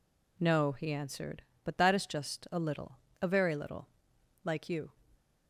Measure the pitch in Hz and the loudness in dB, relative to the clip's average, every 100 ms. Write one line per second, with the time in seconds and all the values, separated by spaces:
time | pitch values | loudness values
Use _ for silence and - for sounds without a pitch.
0 | _ _ _ _ 170 160 147 135 160 143 | _ _ _ _ 4 6 4 0 -4 -4
1 | 139 - 147 147 _ _ - - 180 190 | -6 -8 -8 -10 _ _ -8 4 4 4
2 | - 151 143 - - 175 160 143 - - | 0 -6 -6 -10 -6 -2 -2 -4 -8 -16
3 | _ _ 180 196 180 147 - - - _ | _ _ 0 2 2 0 -6 -10 -12 _
4 | _ _ _ _ 175 156 - 165 - _ | _ _ _ _ -4 -4 -2 -4 -6 _
5 | _ _ _ _ | _ _ _ _